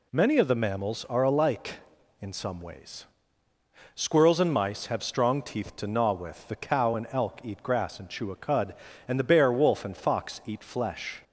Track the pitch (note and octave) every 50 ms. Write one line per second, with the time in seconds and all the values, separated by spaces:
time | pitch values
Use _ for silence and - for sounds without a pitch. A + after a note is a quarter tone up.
0 | _ _ - C#3 F#3+ C4 D#4 C#4 F#3 B2 B2 A#2 A2+ G2+ G2 F#2+ G2 G2+ A2+ -
1 | - - A2+ B2 C3 C3+ C#3 D3 D#3 D3+ A#2 - - - - - - _ _ _
2 | _ _ _ _ G#2 G2 F#2+ - - G2+ F2+ F2 E2+ E2+ D#2+ C2+ D2+ - - -
3 | - _ _ _ _ _ _ _ _ _ _ _ _ _ _ - - - _ -
4 | - - - D#3 D#3 E3 E3+ D#3 F3+ E3+ D3 A2 G2 G2+ G#2+ - - - A#2+ G#2+
5 | - - - C#3 A#2+ A#2+ B2+ G#2+ G2+ - - A2 G2 - - - - G2+ G#2+ A#2
6 | A#2 A2 G2 F2 F2+ E2 D#2+ - - - A2 - - - D3 C#3 B2 A2+ A#2 A2
7 | A#2 - - C3 A#2 G2 - - - A#2 G2+ - - - B2+ A#2 G2 F2+ - -
8 | G2 F2 - - A#2 G2 F#2 _ - - D3 B2 G2+ G2 - - - - - -
9 | - - B2+ C3 B2+ A#2 E3+ D#3+ C#3+ B2+ A#2+ B2 D3+ C3+ G#2+ - - G2+ F#2 -
10 | - D#3 B2+ F#2+ - - - - - - G#2+ - - - - B2+ A#2+ G2+ F2 -
11 | - - - - - _